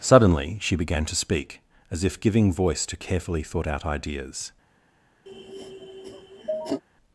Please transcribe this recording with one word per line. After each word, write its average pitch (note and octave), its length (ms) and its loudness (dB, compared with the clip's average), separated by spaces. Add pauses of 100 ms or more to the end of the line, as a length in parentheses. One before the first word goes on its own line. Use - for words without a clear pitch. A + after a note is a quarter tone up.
Suddenly F#2 560 6
she - 160 0
began D#2+ 300 0
to - 100 -8
speak - 460 -4 (300)
as E2+ 120 -4
if F#2+ 160 0
giving G#2+ 320 4
voice F2 360 0
to - 100 -10
carefully E2+ 460 -4
thought D#2 240 -4
out D2 180 -4
ideas. D2 640 -6 (2750)